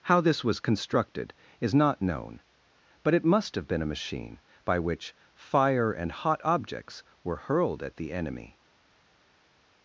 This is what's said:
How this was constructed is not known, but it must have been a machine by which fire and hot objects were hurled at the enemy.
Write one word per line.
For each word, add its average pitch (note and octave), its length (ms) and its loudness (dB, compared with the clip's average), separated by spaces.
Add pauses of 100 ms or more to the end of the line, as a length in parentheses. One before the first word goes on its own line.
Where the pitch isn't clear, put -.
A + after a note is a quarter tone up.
How F3+ 140 4
this D#3+ 240 2
was A2+ 160 2
constructed - 720 0 (260)
is A2 160 0
not D3 260 4
known, A#1+ 400 -4 (600)
but D3+ 100 4
it D#3+ 100 2
must F#3+ 320 2
have E2+ 120 -4
been E2 160 0
a D2+ 100 -2
machine A#1 460 -8 (240)
by F2+ 160 2
which E2 340 -4 (200)
fire C3 580 2
and E2+ 200 -4
hot - 320 -2
objects D3+ 600 -4 (180)
were E2+ 140 -4
hurled C3 460 -2
at C#2 160 -10
the D2+ 140 -6
enemy. C2 460 -6 (1300)